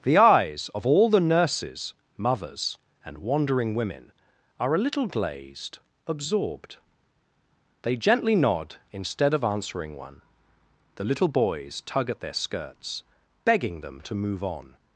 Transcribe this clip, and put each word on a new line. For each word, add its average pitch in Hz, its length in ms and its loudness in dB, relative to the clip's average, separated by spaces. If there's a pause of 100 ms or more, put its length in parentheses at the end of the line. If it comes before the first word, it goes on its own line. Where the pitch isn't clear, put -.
The 143 140 4
eyes 123 540 6
of 104 140 -4
all 185 240 6
the 208 100 6
nurses, 160 720 0 (240)
mothers, 104 600 -4 (260)
and 73 140 -12
wandering 127 560 0
women 95 380 -4 (480)
are 135 140 0
a 175 40 2
little 269 280 -2
glazed, 71 720 -6 (280)
absorbed. 147 720 -4 (1040)
They 123 160 -2
gently 220 380 2
nod 101 420 2 (160)
instead 143 400 0
of 143 100 0
answering 95 540 -4
one 67 240 -16 (760)
the 98 80 -6
little 139 240 0
boys 87 540 -2
tug 127 260 -4
at 120 120 -8
their 78 120 -8
skirts, - 720 -8 (420)
begging 117 380 0
them 69 180 -12
to 104 140 -8
move 101 280 -2
on. 69 340 -8 (180)